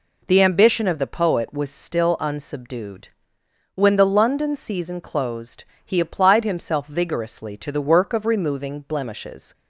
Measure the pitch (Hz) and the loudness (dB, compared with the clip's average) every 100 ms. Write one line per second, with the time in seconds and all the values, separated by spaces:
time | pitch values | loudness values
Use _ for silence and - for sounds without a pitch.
0 | _ _ - 190 190 175 226 - 214 160 | _ _ 2 4 4 6 4 4 -2 -2
1 | 135 - 170 127 117 143 143 - - 170 | -4 0 2 2 -2 -4 -4 -4 -2 0
2 | 170 170 151 147 - 131 120 123 104 98 | 0 0 -2 -4 -6 -10 -8 -8 -8 -12
3 | - _ _ _ _ _ _ - 202 196 | -18 _ _ _ _ _ _ 2 4 6
4 | 196 196 226 277 294 294 - 190 165 175 | 4 6 2 0 -2 -4 -4 -4 -4 -8
5 | - 151 127 117 117 - - _ _ 180 | -4 -2 -2 -6 -10 -16 -20 _ _ -2
6 | 165 - 190 220 214 175 - 156 139 147 | -2 2 4 4 2 -4 -2 -4 -2 -4
7 | 175 139 110 - 110 104 - 143 143 165 | -2 -4 -4 -8 -8 -8 -6 -4 4 4
8 | 196 220 214 220 160 139 139 147 143 151 | 4 -2 0 0 -2 -4 -6 -8 -6 -4
9 | 127 101 78 67 - - | -4 -8 -10 -10 -12 -14